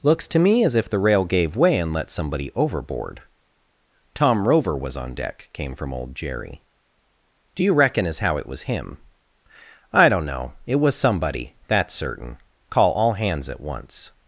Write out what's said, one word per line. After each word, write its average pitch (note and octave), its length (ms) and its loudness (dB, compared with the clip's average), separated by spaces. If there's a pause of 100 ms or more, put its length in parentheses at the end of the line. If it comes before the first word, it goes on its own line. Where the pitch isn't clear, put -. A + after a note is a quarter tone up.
"Looks D#3 260 4
to E3 100 4
me G#3 240 4
as C3+ 120 2
if A2+ 140 0
the G2+ 100 0
rail G2+ 260 4
gave E2+ 300 0
way D3+ 220 4
and E2 160 0
let D#2+ 160 -4
somebody C#2+ 460 -2
overboard." C#2 680 -4 (920)
"Tom A2+ 340 2
Rover B2+ 280 2
was C2 220 -6
on B1+ 160 -8
deck," B1 400 -10
came C2+ 220 -8
from C2+ 180 -8
old B1+ 220 -8
Jerry. A#1+ 460 -10 (920)
"Do D#3 80 -2
you G3 100 4
reckon C3+ 320 4
as E2 140 -2
how E2 180 0
it - 100 -6
was C2 160 -10
him?" C2+ 340 -8 (960)
"I F#3 160 6
don't F2+ 160 2
know. C2 280 -8 (120)
It B2+ 120 -2
was C#3+ 180 2
somebody, D#2 600 0 (120)
that's G#2 260 0
certain. A#1+ 440 -6 (320)
Call G2+ 240 4
all A2+ 220 0
hands F2 360 -2
at C2 100 -10
once." C2 520 -8 (160)